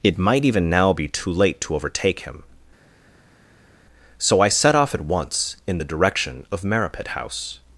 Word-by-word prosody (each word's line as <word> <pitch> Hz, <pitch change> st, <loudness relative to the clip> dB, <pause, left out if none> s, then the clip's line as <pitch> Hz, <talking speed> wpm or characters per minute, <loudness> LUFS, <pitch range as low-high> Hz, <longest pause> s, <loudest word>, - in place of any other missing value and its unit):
It -, -, +3 dB
might 125 Hz, +10 st, +2 dB
even 100 Hz, -10 st, +2 dB
now 90 Hz, +2 st, +4 dB
be 80 Hz, -4 st, -5 dB
too 90 Hz, +5 st, -5 dB
late 95 Hz, +1 st, +1 dB
to -, -, -3 dB
overtake -, -, -2 dB
him, -, -, -15 dB, 1.7 s
so 60 Hz, -, +4 dB
I 100 Hz, -, +5 dB
set 150 Hz, +9 st, +5 dB
off 145 Hz, -1 st, +3 dB
at 75 Hz, -, -5 dB
once 85 Hz, -3 st, -2 dB
in 90 Hz, -4 st, -4 dB
the 80 Hz, -, -6 dB
direction 65 Hz, -1 st, -1 dB
of 95 Hz, -, -6 dB
Merripit 105 Hz, -2 st, -3 dB
House. 65 Hz, 0 st, -7 dB
90 Hz, 170 wpm, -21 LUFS, 75-100 Hz, 1.7 s, I